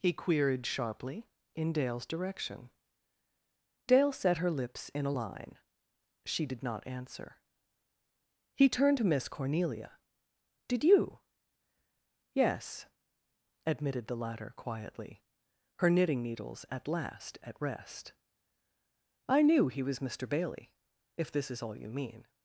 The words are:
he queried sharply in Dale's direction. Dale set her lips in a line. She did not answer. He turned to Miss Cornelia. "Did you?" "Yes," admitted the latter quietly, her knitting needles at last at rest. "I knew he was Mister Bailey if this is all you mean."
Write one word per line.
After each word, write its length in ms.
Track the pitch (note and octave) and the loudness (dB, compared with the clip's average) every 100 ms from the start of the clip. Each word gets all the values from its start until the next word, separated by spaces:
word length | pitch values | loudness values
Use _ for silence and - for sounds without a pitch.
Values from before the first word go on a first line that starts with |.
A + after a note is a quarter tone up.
he 120 | F#3 | 0
queried 520 | - - D#3 C#3+ C3 | 0 2 4 4 2
sharply 600 | B2 - A#2 - B2+ F3 - _ _ - | -2 -2 -2 -4 -8 -8 -14 _ _ -2
in 160 | D#3+ | 0
Dale's 340 | D3+ B2+ A#2+ - | 2 0 -2 -6
direction. 640 | E3 F#3 F#3+ - G#2 A#2 _ _ _ _ _ _ _ _ _ _ _ - | -4 -4 -6 -10 -10 -14 _ _ _ _ _ _ _ _ _ _ _ 6
Dale 240 | B3+ C#4+ | 6 6
set 240 | C4+ F#3 D#3+ | 2 0 2
her 140 | F3+ | 0
lips 400 | D3+ B2 - - | 0 -4 -8 -8
in 160 | D3 C#3+ | -2 -2
a 100 | |
line. 440 | C#3 G#2+ - - - _ _ _ _ _ _ - | 0 -4 -8 -14 -16 _ _ _ _ _ _ -8
She 180 | - | -4
did 180 | C#3 A#2+ | -4 -4
not 240 | B2+ A2 - | -4 -6 -6
answer. 520 | B2+ B2+ - - - _ _ _ _ _ _ _ _ _ _ _ | -8 -10 -12 -14 -16 _ _ _ _ _ _ _ _ _ _ _
He 140 | - C4+ | 4 4
turned 300 | - C#4+ C#4 | 6 4 4
to 80 | G#3 | 2
Miss 240 | C#3+ - | 2 -2
Cornelia. 680 | - C3+ D#3 F3 A2 G#2+ _ _ _ _ _ _ _ - | -6 -2 0 -2 -4 -10 _ _ _ _ _ _ _ -4
"Did 160 | A#3+ | 2
you?" 360 | D4 F#4+ - - _ _ _ _ _ _ _ _ _ _ _ | 6 6 4 -6 _ _ _ _ _ _ _ _ _ _ _
"Yes," 520 | C4 G#3+ F#2+ - - - _ _ _ _ _ _ _ - | 2 2 0 -8 -14 -16 _ _ _ _ _ _ _ -4
admitted 420 | D3+ D3 B2+ A2 | -2 -2 -4 -4
the 100 | A#2+ | -4
latter 340 | A#2 A#2 A2+ - | -4 -6 -10 -10
quietly, 640 | - A2+ G#2+ - G#2 - _ _ _ _ _ - | -8 -6 -8 -10 -12 -14 _ _ _ _ _ 0
her 120 | F3 | 4
knitting 320 | F3 F3+ C3 | 4 4 2
needles 440 | A#2 A#2 A2+ - - | -2 -6 -8 -10 -8
at 180 | C3 - | -6 -2
last 500 | E3+ B2+ - - - | -2 -4 -8 -16 -14
at 180 | A#2 - | -14 -6
rest. 500 | C#3+ A#2+ - - - _ _ _ _ _ _ _ _ _ _ _ - | -6 -6 -12 -16 -18 _ _ _ _ _ _ _ _ _ _ _ 2
"I 120 | C4+ | 6
knew 260 | D4+ E4 C#3+ | 8 8 4
he 140 | C#3 | 2
was 200 | C3 C3 | -2 -2
Mister 240 | C3 - A#2 | -4 -4 -2
Bailey 480 | D3 E3+ D2+ - _ _ _ _ - | 0 -2 -6 -14 _ _ _ _ -6
if 160 | D#3+ | -2
this 180 | D3 C#3 | -2 -2
is 120 | A#2+ | -6
all 140 | A2+ G#2+ | -6 -8
you 120 | A#2+ | -8
mean." 400 | C3 B2 A2 - _ | -6 -8 -10 -20 _